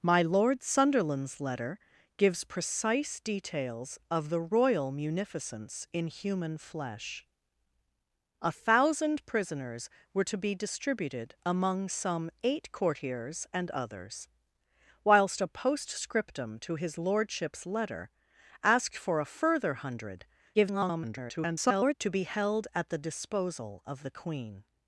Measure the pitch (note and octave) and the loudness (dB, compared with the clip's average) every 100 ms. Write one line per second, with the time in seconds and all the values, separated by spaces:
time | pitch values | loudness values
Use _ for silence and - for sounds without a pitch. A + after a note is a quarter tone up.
0 | F3 F3 E3 F#3+ A#3 C4+ - - C#4 C#4 | 6 6 6 4 4 2 2 4 6 6
1 | D#3+ C#3 C#3 - C#3 B2 A#2+ F3+ _ _ | 2 0 -4 -6 -4 -4 -4 -8 _ _
2 | _ - G3+ F3 - - - - A3 B3 | _ 4 4 4 -6 -6 -4 -2 0 0
3 | D4 - A3+ G3+ - D#3 B2+ A#2 C3 - | -2 -6 -4 -4 -4 -4 -4 -6 -10 -14
4 | _ E3 D3 E3+ E3 A3 C4 F#3+ C3+ C#3 | _ -2 0 -2 2 4 4 4 0 -2
5 | D3+ E3+ G3+ D#3 - A2 G#2 - - E3+ | -2 -2 -2 -6 -8 -10 -10 -12 -6 -4
6 | E3 - G3+ F#3+ D#3+ D#3 - D#3+ C3 G#2+ | -4 -4 -4 -2 -4 -6 -8 -6 -6 -6
7 | - - _ _ _ _ _ _ _ _ | -10 -12 _ _ _ _ _ _ _ _
8 | _ _ _ _ E3 - - A3+ D4 D4+ | _ _ _ _ -4 -2 4 6 6 4
9 | D4+ D4+ - A3+ F#3+ D3 B2+ A#2 - - | 0 -2 -2 -4 -2 -6 -6 -10 -12 -18
10 | _ F#3+ F#3+ G3+ G3+ F#3+ G#3 - - C4 | _ -2 -2 -2 -2 -2 -6 -4 -2 -2
11 | D3+ B2+ A#2 - F3 F3+ F#3+ F#3 F#3+ - | -2 -6 -10 -6 0 2 2 0 -4 -2
12 | F#3 E3+ E3 _ A#3+ D4 - - F#3 D3 | -2 -2 -4 _ 0 0 -6 0 0 0
13 | C3+ B2 A#2+ E3 - F#3 F3+ C3 A#2 G2+ | -4 -4 -6 -8 -6 -4 -2 -4 -4 -8
14 | F#2 - - _ _ _ _ _ _ _ | -12 -14 -16 _ _ _ _ _ _ _
15 | G#3 G#3 G3 - F#3 - B3+ D4 - - | 8 8 8 0 -4 0 -2 -2 -6 -10
16 | - A3+ - - A#2 A2 - D#3+ E3+ E3+ | -2 -2 -2 -8 -8 -8 -6 -4 -4 -4
17 | F3 G#3 G#3+ - G3+ - F3+ G#3+ A3 F#2 | 0 0 0 -4 -6 -6 -6 -4 -4 -6
18 | F#2+ _ _ _ - - G#3 A#3+ - - | -12 _ _ _ -20 0 4 4 2 -6
19 | - D#3 D3 - D#4+ E4 F#3+ C3 C#3 A#2+ | 0 0 -2 0 2 2 0 -2 -6 -6
20 | G#2+ F#2 - _ _ G#3+ G3+ G3 F#3 E3 | -8 -12 -14 _ _ 2 4 2 0 0
21 | C3+ G#3 B2 - E3 E3 B3+ G3 C4 D4 | -4 -6 -8 -4 -2 2 2 4 2 2
22 | G3+ F#3+ F3+ G#3 G#3 G#3+ G#3+ F3 E3+ E3 | -2 -2 -2 0 0 0 -2 -4 -2 -4
23 | D#3 - - G#3 F3+ D#3+ A2 G2+ - C#3 | -4 -8 -4 -2 -2 -4 -10 -12 -10 -8
24 | C#3+ - F3 D3+ A2+ G2 _ _ | -8 -8 -6 -6 -8 -12 _ _